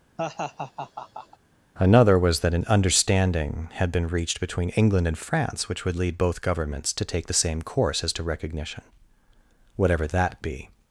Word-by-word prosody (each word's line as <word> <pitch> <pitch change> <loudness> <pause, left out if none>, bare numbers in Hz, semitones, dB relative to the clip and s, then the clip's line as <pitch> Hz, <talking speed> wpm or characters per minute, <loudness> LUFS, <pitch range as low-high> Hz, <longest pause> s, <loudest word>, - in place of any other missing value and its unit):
Another 100 +1 +7
was 90 -2 +3
that 85 -1 0
an 85 - -1
understanding 95 -5 +2
had 95 -2 -2
been 85 -2 -2
reached 85 -1 -3
between 90 -1 -4
England 100 -5 +2
and 80 - -3
France - - -3
which - - -7
would 90 -2 -3
lead 90 -2 -3
both 90 -1 -1
governments 80 -6 -2
to - - -3
take - - -5
the - - -6
same 80 -2 +2
course 85 - -1
as 85 - +1
to - - -6
recognition, 80 -1 -7 0.9
whatever 85 -5 +1
that 90 +2 -1
be. - - -10
85 Hz, 155 wpm, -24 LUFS, 80-90 Hz, 0.9 s, Another